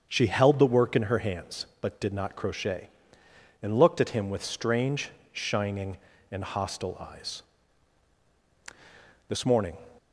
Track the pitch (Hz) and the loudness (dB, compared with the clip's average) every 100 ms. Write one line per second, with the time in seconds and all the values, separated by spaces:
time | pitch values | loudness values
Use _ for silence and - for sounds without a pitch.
0 | _ - 110 - 135 139 139 123 120 139 | _ 0 2 6 6 6 6 6 4 0
1 | - 113 104 87 - - - _ 104 - | 2 0 0 -6 -8 -14 -14 _ -8 -4
2 | 104 101 95 - 101 - 107 90 - _ | -4 -4 -6 -6 -6 -4 -4 -4 -10 _
3 | _ - - - - _ 104 110 165 - | _ -20 -20 -20 -20 _ -2 6 6 6
4 | 123 113 98 98 - - 113 117 131 143 | 0 0 -4 -6 -8 -4 0 0 0 -2
5 | - - _ - - 110 101 101 98 92 | -8 -14 _ -10 -2 -2 -2 -4 -8 -10
6 | - _ _ 98 98 - 95 - 95 - | -16 _ _ -8 -6 -4 -4 -4 -8 -8
7 | 85 - - - _ _ _ _ _ _ | -14 -14 -14 -14 _ _ _ _ _ _
8 | _ _ _ _ _ _ - - - - | _ _ _ _ _ _ -20 -20 -20 -20
9 | - _ _ 101 131 120 92 80 - - | -20 _ _ -4 2 2 2 -10 -20 -20
10 | _ | _